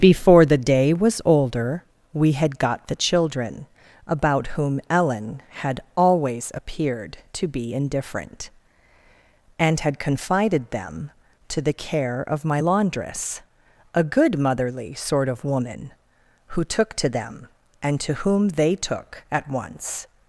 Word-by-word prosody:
Before 180 -2 +10
the 150 -1 +5
day 135 +3 +4
was 225 +5 +2
older 135 -1 +2 0.3
we 155 -1 +3
had 150 -1 0
got - - -1
the - - -4
children, 150 - 0 0.4
about 150 -4 0
whom 140 -2 -1
Ellen 135 -7 0 0.2
had 135 -3 -3 0.2
always 150 -10 +3
appeared 125 -10 -6 0.2
to 185 - -2
be 120 -5 -6
indifferent, 140 0 -5 1.1
and 160 -1 +3
had 145 -3 -1
confided 155 - 0
them 145 0 -8 0.4
to 160 - -2
the 150 0 0
care 135 -4 -3
of 155 +1 -4
my 145 -1 +1
laundress, 185 +4 -1 0.5
a 170 - +5
good 275 - +3
motherly 130 -3 -1
sort 135 0 -1
of 125 +2 -8
woman, 130 - -4 0.6
who 170 - -2
took 220 +6 0
to 145 - +1
them 115 -3 -7 0.3
and 145 0 -1
to 155 - -2
whom 200 +5 +1
they 160 +1 +2
took - - -7
at - - -2
once. - - -7
145 Hz, 135 wpm, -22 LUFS, 130-165 Hz, 1.1 s, Before